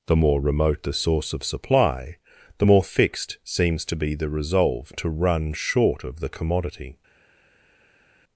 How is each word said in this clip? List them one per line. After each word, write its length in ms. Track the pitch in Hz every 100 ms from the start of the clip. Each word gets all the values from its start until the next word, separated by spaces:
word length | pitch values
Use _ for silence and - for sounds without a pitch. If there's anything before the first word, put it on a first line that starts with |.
| -
The 80 |
more 260 | 80 78 71
remote 420 | 71 73 78 76
the 100 | -
source 380 | - 82 80 -
of 120 | 71
supply 720 | - - - 131 98 65 65 - _ _ _ -
the 80 |
more 180 | 101 98
fixed 540 | 87 - 110 - - -
seems 420 | - - 87 80
to 100 | -
be 200 | 80 76
the 140 | 73 76
resolve 640 | 76 73 92 82 62 - -
to 120 | 85
run 440 | 78 90 82 78
short 500 | 78 - 123 110 -
of 180 | 65 73
the 80 | 71
commodity. 680 | - 80 90 80 - 69 67 _ _ _ _ _ _ _ _ _ _ _ _ _